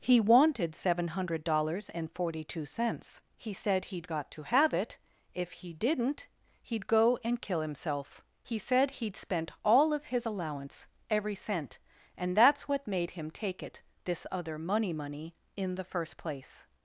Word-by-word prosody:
He 250 -2 +7
wanted 230 - +6
seven 175 +1 0
hundred 170 -2 -3
dollars 155 +4 0
and 165 -1 -5
forty 165 -2 -3
two 155 0 -6
cents. 230 +10 -3 0.2
He 220 -3 -6
said 190 -1 0
he'd 180 -4 -7
got 155 -4 -4
to 155 - -10
have 280 - +5
it, - - -1 0.4
if 180 -1 -3
he 175 0 -10
didn't, 250 - 0 0.3
he'd 225 -5 -4
go 225 +2 +5
and 240 +1 0
kill 180 -5 -1
himself. 145 -2 -4 0.2
He 225 -2 -4
said 260 +5 +3
he'd 225 -7 -5
spent 165 -3 -3
all 275 +9 +7
of 295 0 -2
his 245 -4 -1
allowance, 155 -11 -5 0.2
every 210 -1 +1
cent, 175 - -4 0.4
and 180 +2 -2
that's 285 +5 +7
what 280 0 0
made 180 -4 -1
him 155 -3 -6
take 190 +1 -5
it, - - -10 0.2
this 175 -2 -3
other 165 -4 -4
money 195 +4 0
money, 150 +2 -6 0.2
in 185 -2 -2
the 185 - -4
first 170 -2 -4
place." 145 -5 -8
185 Hz, 175 wpm, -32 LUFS, 160-230 Hz, 0.4 s, He